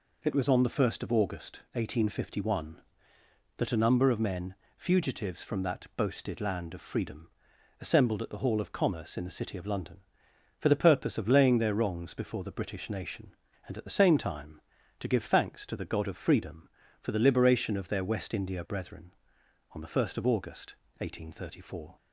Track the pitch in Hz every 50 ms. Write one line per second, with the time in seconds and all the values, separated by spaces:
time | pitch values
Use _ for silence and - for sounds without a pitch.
0 | _ _ _ _ - 151 - 143 120 143 131 123 127 120 - - 131 117 - -
1 | - 110 117 110 101 87 - - - - - - - _ _ 120 113 - - 120
2 | 107 107 - - - - - 104 98 107 104 87 80 78 82 - _ _ _ _
3 | _ _ _ _ _ _ _ _ _ _ _ - 120 - 123 110 110 117 127 120
4 | 135 135 120 104 110 101 92 90 90 92 95 _ _ _ _ _ - - 180 185
5 | - 147 - - 110 95 85 - - - 107 95 92 92 92 - - - _ -
6 | 110 95 - - - - 87 - 104 101 92 90 87 82 87 - - - - 117
7 | 95 80 76 78 82 - _ _ _ _ _ _ _ _ _ _ - - - 151
8 | 131 113 110 95 113 - 113 98 123 127 110 107 101 - - - 165 120 90 82
9 | 82 - - 107 90 90 - - - - - 92 85 101 104 95 85 - - -
10 | _ _ _ _ _ _ _ _ _ _ _ _ - 143 139 139 - 170 147 131
11 | - 117 - - 95 104 127 143 139 131 123 113 113 110 101 107 113 101 90 87
12 | 87 - - - 110 - - 101 90 98 - - 104 - - 92 - - 104 95
13 | 90 - - - - - - _ _ _ _ _ _ - 95 104 - - - -
14 | 196 185 160 135 - 104 78 73 71 76 78 - _ _ _ _ _ _ _ _
15 | - 107 123 117 - - - 175 110 - - - - - - 90 95 - - 101
16 | 101 101 90 - - - 151 113 - 78 76 80 - _ _ _ _ _ _ _
17 | - - 104 110 113 135 120 127 123 127 127 120 - - 101 98 95 - 104 95
18 | 95 92 110 92 - - - 101 95 90 95 90 87 _ 101 95 90 - 87 82
19 | 87 87 _ _ _ _ _ _ _ _ _ _ _ _ - 80 78 - - 139
20 | 117 101 - 120 98 123 120 101 - 82 - - - - - _ _ _ _ _
21 | 104 85 - - 82 80 78 - 95 82 - 87 85 - 101 87 76 73 - _
22 | _ _